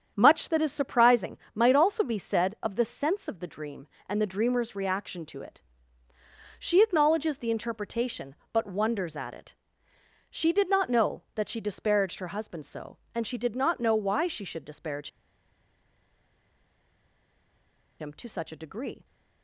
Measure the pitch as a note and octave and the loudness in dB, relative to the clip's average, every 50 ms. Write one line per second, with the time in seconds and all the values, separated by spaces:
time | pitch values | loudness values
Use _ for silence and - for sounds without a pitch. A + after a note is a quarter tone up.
0 | _ _ _ - G#3+ C#4 E4 - - - D#4+ D#4 D#4+ C#4+ - - C4+ - - B3 | _ _ _ 6 8 8 8 6 0 0 0 0 2 0 0 -2 -4 0 4 6
1 | A#3 A#3+ B3 A3 F#3+ - - _ - - _ G#3 A3+ B3+ C4 C#4+ D#4+ G4+ - - | 6 6 6 4 2 -6 -10 _ -20 -12 _ 2 4 6 6 6 4 4 2 0
2 | F4+ B3 A3+ G3+ - - - F3 F3+ F#3+ - _ - A3 G3 G3+ A#3+ - - - | 0 0 0 -2 0 0 2 2 2 0 -2 _ -6 -4 0 0 -2 -2 -2 -2
3 | C#4 D#4 G4 G4+ - - G#3 E3 F3 D#3+ - - D3+ D3 C#3 B2+ C#3 _ _ _ | 0 0 0 -2 -4 -8 -8 -8 -10 -12 -8 -10 -8 -8 -8 -12 -16 _ _ _
4 | _ - G#3 G#3 G#3+ F#3+ F3 G3 A3+ B3 B3 B3 A#3 G#3+ - G3 F#3+ F#3+ F#3 G3+ | _ -4 0 0 0 0 0 0 2 2 2 0 -2 -2 -4 -4 -2 0 -2 -2
5 | - - - F3+ D#3+ - - C#3 - - _ - _ _ _ _ _ _ _ _ | -4 -8 -10 -10 -10 -10 -10 -12 -12 -12 _ -20 _ _ _ _ _ _ _ _
6 | _ _ _ _ - - - - - - - - - - E4+ F4+ A4 A4 F#4 D#4 | _ _ _ _ -20 -20 -20 -20 -20 -20 -18 -8 -4 2 6 6 6 6 4 4
7 | D4 D4+ D#4+ D#4+ - D#4+ C#4 - - A3+ A3+ A3 - A#3+ A3+ - G#3 _ - A#3 | 4 4 4 2 2 -2 -2 -2 -2 -2 -2 -2 -2 -6 -6 -6 -8 _ -2 -2
8 | B3 B3 - - C#3 C#3 C#3+ _ _ _ - A3+ - - F3+ G3 G#3+ A3+ A#3 G#3 | -2 -2 -4 -8 -10 -12 -14 _ _ _ 0 0 0 0 -2 0 0 0 0 -2
9 | F#3 E3 D3 D3 B2+ A#2+ - - - - - _ _ _ _ _ _ _ _ _ | -2 -4 -4 -6 -8 -8 -10 -12 -18 -20 -20 _ _ _ _ _ _ _ _ _
10 | _ _ _ _ _ _ - - - D#4+ E4 G4 G4 F4 G4 G4 - - B3 A#3 | _ _ _ _ _ _ -6 0 0 2 4 2 2 2 2 0 2 2 2 2
11 | G#3 D3 D3 - _ _ _ - G#3 - - A3+ F3 G#3 - - _ G#3+ G#3 G#3 | 2 2 0 -8 _ _ _ -4 -4 -2 -4 -4 -4 -6 -6 -2 _ 2 2 2
12 | G3 F3+ - - F#3+ E3 D#3+ G#3 A3 - - D#3+ C#3+ - - B2+ - - - _ | 2 0 -4 -8 -10 -6 -6 -8 -8 -8 -10 -12 -10 -10 -10 -10 -12 -12 -16 _
13 | _ _ _ A#3 A#3 - B3+ G#3 A#3 A#3+ G3+ B3+ C4 D#4 E4+ - A#3+ A3+ A3 G#3+ | _ _ _ -6 -4 -4 -4 -2 -2 -2 0 0 0 0 0 0 0 2 2 2
14 | G3+ G3 G3 B3+ E4+ E4+ - - G3+ - - E3 C3+ - D3+ - - D#3+ C#3+ D3 | 0 0 0 0 -2 -2 -4 -8 -10 -8 -10 -10 -12 -12 -16 -10 -8 -6 -6 -6
15 | C#3 - _ _ _ _ _ _ _ _ _ _ _ _ _ _ _ _ _ _ | -8 -12 _ _ _ _ _ _ _ _ _ _ _ _ _ _ _ _ _ _
16 | _ _ _ _ _ _ _ _ _ _ _ _ _ _ _ _ _ _ _ _ | _ _ _ _ _ _ _ _ _ _ _ _ _ _ _ _ _ _ _ _
17 | _ _ _ _ _ _ _ _ _ _ _ _ _ _ _ _ _ _ _ _ | _ _ _ _ _ _ _ _ _ _ _ _ _ _ _ _ _ _ _ _
18 | D3+ D3 D3 - - A3+ - F3+ D#3+ - D#3+ C#3+ D#3+ D3+ - G#3 C#4+ A3+ D3 - | -12 -12 -12 -12 -12 -8 -6 -6 -6 -8 -10 -12 -14 -12 -10 -8 -8 -8 -10 -12
19 | - _ _ _ _ _ _ _ | -18 _ _ _ _ _ _ _